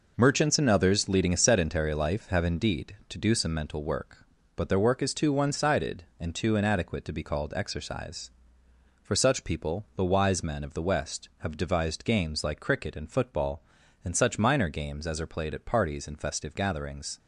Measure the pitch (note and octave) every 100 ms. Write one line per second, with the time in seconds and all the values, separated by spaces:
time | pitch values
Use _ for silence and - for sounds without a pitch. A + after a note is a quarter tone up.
0 | _ - B2 - D#3 D3+ C#3 G2 F#2 G2+
1 | - F#2+ F2+ F2+ - A2 D#2+ D#2+ D#2 D2+
2 | D2+ G#2 - F2+ E2+ E2+ A2+ D2 - -
3 | _ E2+ G2+ A2+ E2+ D#2+ D2+ D#2 D2+ C2+
4 | - - _ _ _ - - F#2+ A2+ C3
5 | C3+ - D3+ C#3 C#3+ C#3+ D3 C3 C2+ F2+
6 | - _ E2+ D#2+ A2+ G#2+ G#2 G2+ E2 D2
7 | - D#2+ - D2 D2 - G2+ - - -
8 | E2 D#2+ - _ - _ _ _ _ _
9 | _ G#2 C3 C3 - E2 D#2 F2+ - -
10 | F#2 F#2+ G2 F2+ E2 D2 C#2+ E2 E2+ F2
11 | C2+ - - _ E2 D#2 F2+ F2 E2 -
12 | - A2+ D#2+ D2+ D2+ D2+ - C3+ D#2 D#2
13 | D2+ - B2+ D#2+ C#2+ C#2+ _ _ _ _
14 | F#2 E2 B2 - A2 D3 E2+ D#2 D2 D2
15 | E2 D#2 D#2+ - D#2 D2 - A#2+ E2+ C#2+
16 | D2 D2+ D2+ - D2+ - G2 D2+ C#2+ C#2+
17 | - -